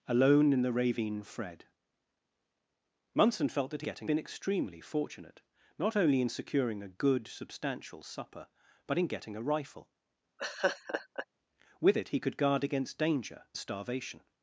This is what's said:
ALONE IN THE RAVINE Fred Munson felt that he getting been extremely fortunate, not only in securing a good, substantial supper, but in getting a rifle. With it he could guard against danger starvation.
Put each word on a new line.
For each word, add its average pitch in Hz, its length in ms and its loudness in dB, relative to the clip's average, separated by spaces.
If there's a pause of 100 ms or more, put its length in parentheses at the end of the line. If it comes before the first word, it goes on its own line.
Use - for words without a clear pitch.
ALONE 143 440 6
IN 127 120 4
THE 127 100 0
RAVINE 113 480 0
Fred 92 440 -10 (1500)
Munson 170 360 4
felt 143 200 -2
that 151 140 -6
he 151 60 -4
getting 110 260 -6
been 156 140 0
extremely 147 600 -4
fortunate, 131 640 -6 (360)
not 208 200 0
only 147 240 6
in 123 80 2
securing 120 520 -2
a 101 80 -10
good, 127 380 2
substantial - 760 -8
supper, - 440 -12 (400)
but 139 100 2
in 175 120 2
getting 104 260 -6
a 110 80 -6
rifle. 147 460 -4 (1900)
With 180 160 6
it 101 140 -4
he 139 100 0
could 120 160 -2
guard 139 280 2
against 135 340 -2
danger 156 560 -2
starvation. 120 680 -6 (200)